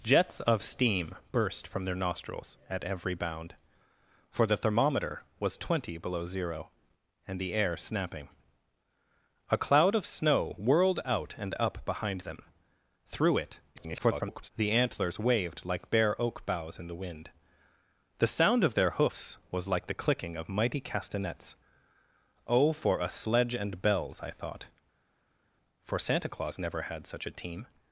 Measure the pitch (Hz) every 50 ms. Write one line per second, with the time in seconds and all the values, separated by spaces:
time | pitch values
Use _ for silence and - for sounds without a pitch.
0 | - 110 131 165 185 - - - - - 117 107 - - - - - 113 101 90
1 | 85 82 92 - - - - 117 110 95 - - - - - 98 92 92 92 92
2 | 92 90 87 - - - 92 87 - - - _ - - 92 95 - 90 98 87
3 | - 95 92 87 90 85 80 80 82 82 - _ _ _ _ _ _ _ _ _
4 | _ _ _ _ _ _ - - 117 98 104 - - 110 104 113 131 151 143 107
5 | 85 78 80 - - _ _ _ 107 95 - - - - 170 151 - - 82 82
6 | - 92 90 85 85 87 92 95 90 85 82 80 76 - _ _ _ _ _ _
7 | _ _ _ _ _ - 95 90 95 90 90 107 104 90 85 - - - 107 101
8 | 92 87 - 78 69 - - _ _ _ _ _ _ _ _ _ _ _ _ _
9 | _ _ _ _ _ _ _ _ _ _ 113 - - - 143 147 165 196 208 214
10 | - - - - 156 156 139 104 85 78 - - 101 117 143 170 185 190 180 175
11 | - 131 117 90 78 - - - 104 98 98 - 117 110 - - - - 92 -
12 | - 104 98 92 - 82 78 - - - _ _ _ _ _ _ _ _ _ _
13 | _ _ - - 151 170 143 95 73 - - - _ _ _ - - 80 - -
14 | - 120 107 71 - 98 - - - - _ - 107 104 107 120 127 120 - -
15 | 98 87 - - 107 123 123 107 90 85 - - - 92 90 87 - _ - 110
16 | 110 107 104 - 120 120 - - - - 92 85 80 82 - - 85 85 85 87
17 | 95 90 82 76 80 - _ _ _ _ _ _ _ _ _ _ _ _ _ _
18 | _ _ _ - 123 - - - 165 185 240 247 202 135 107 - 95 87 - -
19 | 147 - - - - - - - _ _ - 90 90 98 92 90 - - 95 -
20 | - - 139 - - 85 82 82 82 - 95 98 113 123 - 139 - - - 101
21 | - - - 98 98 87 78 - - - - _ _ _ _ _ _ _ _ _
22 | _ _ _ _ _ _ _ _ _ - 120 123 143 160 151 - - 104 92 80
23 | 87 87 - - - 113 113 120 123 120 120 113 104 104 98 92 - 104 101 90
24 | 76 67 - - 80 80 - - - 80 80 - - - _ _ _ _ _ _
25 | _ _ _ _ _ _ _ _ _ _ _ _ _ _ _ _ _ - 101 90
26 | - - 131 - - - - - 78 76 - - 90 85 - 82 80 - 82 80
27 | 78 - - - - 87 - - - 87 85 87 123 - _ _ _ _